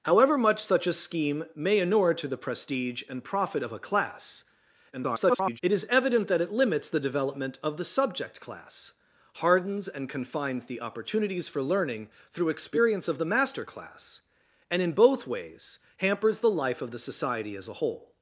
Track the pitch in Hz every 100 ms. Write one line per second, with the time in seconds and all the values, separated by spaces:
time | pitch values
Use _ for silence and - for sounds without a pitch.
0 | - 190 262 285 220 214 - 180 180 -
1 | - 165 147 147 165 156 170 208 180 214
2 | 175 165 139 127 - 120 - 131 123 120
3 | - 131 - 196 185 147 120 107 - 202
4 | 120 - - - - _ _ _ _ 127
5 | 131 113 185 165 190 117 180 196 - 247
6 | 254 233 196 175 170 214 254 151 - 156
7 | 139 139 135 139 131 - 156 151 175 -
8 | 269 180 110 - - 92 - - - _
9 | _ _ _ - 165 180 185 202 190 143
10 | 135 139 123 151 139 127 117 120 117 -
11 | 110 214 208 180 - 147 135 196 156 110
12 | 107 - - 160 165 - - 226 233 202
13 | 175 139 165 233 269 - 107 - - -
14 | - - _ _ _ _ _ 175 180 147
15 | 247 269 135 104 82 80 - - _ _
16 | 190 202 220 208 226 180 131 123 123 117
17 | - - 139 117 107 98 95 104 143 92
18 | - _